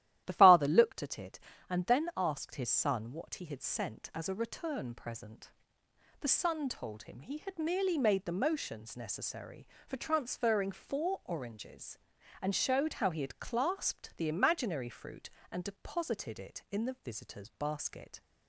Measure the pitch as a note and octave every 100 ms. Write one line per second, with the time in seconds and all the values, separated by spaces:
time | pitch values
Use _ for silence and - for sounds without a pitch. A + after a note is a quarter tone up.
0 | _ _ - - G3 F3 C#3+ F3+ - -
1 | C#3+ - F#2+ - - - - F3+ F3+ B3+
2 | E4 - F3 C#3+ - - A#2+ - D3 A#2+
3 | A2+ D3 - - D#3+ C#3+ - - F3 A2
4 | - D#3+ D#3+ F#3+ A#3 - E4 C4+ B2+ A#2
5 | - A2+ G#2 A2 - _ _ _ _ _
6 | _ - C#4+ - E4+ D#4+ C#4 - A2+ G#2+
7 | - B2 E3 D4+ - - D#4 F4+ F#4+ E4
8 | A#3 G3 - F3 C#4+ D#4 - A2 A2+ B2+
9 | A2 - - G#2+ G2+ G#2 - - - B3+
10 | - D#4 A#3 - A#3 G#3+ G3 - - C#4
11 | E4+ G4 - E3 B2 G#2+ - C#2+ - -
12 | _ _ - - G3 F#3+ - C4 D#4 -
13 | G3+ D#3+ C3+ - - A#3 D4 G4 - -
14 | - - D#3+ E3 C4+ E4+ A3 D3+ A#2+ -
15 | - A2 - - - F#3 F3+ - - -
16 | E4 G#3+ - G#2+ F#2 - _ G3+ A#3 B3+
17 | - G#2+ - G#2 G2 _ D3 D3+ - -
18 | - - _ _